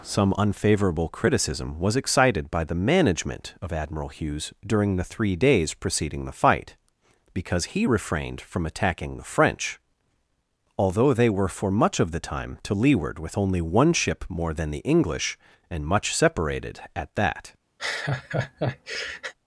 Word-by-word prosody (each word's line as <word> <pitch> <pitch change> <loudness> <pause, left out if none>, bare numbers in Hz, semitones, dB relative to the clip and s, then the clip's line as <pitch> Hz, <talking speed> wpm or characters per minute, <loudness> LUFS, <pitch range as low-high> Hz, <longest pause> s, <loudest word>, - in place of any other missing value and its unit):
Some 100 -2 +2
unfavorable 100 -4 +2
criticism 70 +1 -1
was 100 +7 +1
excited 130 - +3
by 85 - 0
the 80 +1 -5
management 95 - +1
of - - -9
Admiral 75 -2 -5
Hughes 75 -1 -7
during 105 -2 +1
the 90 -1 -2
three 105 -5 -2
days 85 - +4
preceding 70 -1 -3
the 65 - -9
fight, - - +2 0.6
because 90 -2 -2
he 200 +5 -1
refrained 75 - -1
from 85 - -5
attacking 70 -3 -3
the 60 - -14
French, - - +1 1.0
although 110 +9 +4
they 120 0 +5
were 100 -2 0
for 100 +2 -3
much 100 +5 +3
of 80 - +1
the 85 - -4
time 65 -3 -8
to - - -2
leeward 130 +5 +2
with 80 +5 -9
only 95 -3 +1
one 115 - +4
ship - - 0
more 85 -3 -4
than 75 -1 -5
the 75 - -8
English, 155 +5 +1 0.3
and 75 -4 -7
much - - +1
separated 65 -5 0
at - - -9
that. - - -2
90 Hz, 150 wpm, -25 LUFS, 75-105 Hz, 1.0 s, they